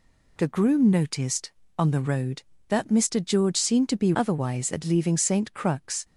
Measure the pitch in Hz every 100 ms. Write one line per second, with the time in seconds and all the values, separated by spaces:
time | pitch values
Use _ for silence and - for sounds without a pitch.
0 | _ _ _ - 156 - 220 294 240 185
1 | 151 - 127 - - _ - - 160 143
2 | 135 139 127 131 _ - _ 214 - 220
3 | 220 220 175 196 190 180 - 240 262 233
4 | 196 170 226 156 127 123 127 - 165 170
5 | 170 165 - 190 214 - 190 147 - -
6 | -